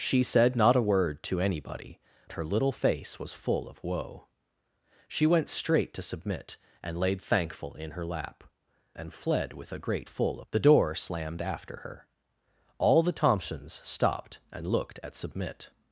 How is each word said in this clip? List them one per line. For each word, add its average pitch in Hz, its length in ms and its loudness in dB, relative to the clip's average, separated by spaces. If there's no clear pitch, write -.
She 127 200 2
said 123 320 4
not 117 200 6
a 127 60 4
word 95 440 2
to 90 140 -2
anybody, 87 600 -4
her - 120 -6
little 113 280 0
face - 480 -2
was 78 120 -8
full - 380 -4
of - 140 -16
woe. 82 420 -6
She 156 200 0
went 165 200 4
straight - 460 0
to 92 80 -8
Submit, 87 560 -6
and 85 160 -6
laid 95 240 0
Thankful 82 540 -2
in 78 160 -8
her 87 120 -6
lap; 82 420 -8
and 85 160 -10
fled 110 400 -2
with - 220 -10
a 76 100 -10
great 98 260 -4
full. 90 380 -2
The 110 80 2
door 98 340 6
slammed 82 480 -4
after - 360 -6
her. - 280 -14
All 127 240 6
the 170 100 0
Thompsons - 680 0
stopped - 560 -2
and 82 160 -6
looked - 340 -2
at 73 140 -10
Submit. - 560 -8